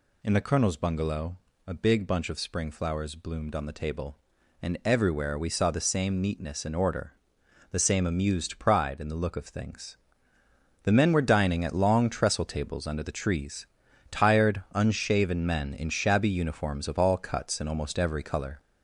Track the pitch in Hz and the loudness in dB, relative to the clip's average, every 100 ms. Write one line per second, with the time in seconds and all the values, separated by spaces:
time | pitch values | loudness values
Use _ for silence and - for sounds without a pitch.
0 | _ _ 110 101 - 139 110 78 87 78 | _ _ 0 0 4 4 4 2 -2 0
1 | 78 76 82 90 _ _ - 82 110 113 | -2 -2 -4 -8 _ _ -12 -2 2 2
2 | 90 92 82 80 - 87 80 - 82 78 | 2 -2 -2 -8 -6 -6 -6 -4 -4 -2
3 | 76 80 85 82 78 78 73 73 78 73 | -6 -8 -8 -6 -4 -6 -8 -6 -6 -4
4 | 69 - _ _ _ _ 90 87 107 123 | -10 -12 _ _ _ _ -6 -2 0 2
5 | 101 73 73 73 82 - 87 78 - 95 | 2 0 -2 -2 -4 0 0 0 -2 -2
6 | 95 92 98 - 80 73 87 80 92 69 | -2 0 -2 -4 -8 -8 -6 0 0 -2
7 | 69 _ _ _ _ _ _ 90 - 98 | -10 _ _ _ _ _ _ -2 2 2
8 | 87 85 98 92 - - - 101 71 69 | 2 2 2 0 -4 -2 2 2 2 -6
9 | 76 80 85 - - 80 73 - - - | -6 -4 -4 -6 -10 -12 -12 -12 -16 -18
10 | _ _ _ _ _ _ _ _ - 113 | _ _ _ _ _ _ _ _ 4 6
11 | 160 160 127 104 95 85 85 92 98 113 | 6 4 6 4 4 2 0 2 4 4
12 | 117 - 107 - 85 - 71 71 76 76 | 2 2 0 2 -2 -4 -4 -6 -6 -6
13 | 73 - 110 82 69 - - _ _ _ | -6 -2 0 0 -2 -12 -16 _ _ _
14 | _ - 107 110 107 101 - 101 110 104 | _ 2 6 6 4 2 -4 0 2 0
15 | - 104 92 87 85 82 71 69 78 - | 0 2 2 0 0 0 -4 -4 -6 -2
16 | 104 101 104 90 80 - 78 71 69 87 | 2 2 2 0 -2 -2 -6 -4 -4 2
17 | 92 90 - - - - 76 78 76 - | 2 2 -2 -6 -6 -6 -2 -2 -2 -2
18 | 87 76 - 78 67 69 _ _ | -2 -2 -4 -4 -4 -12 _ _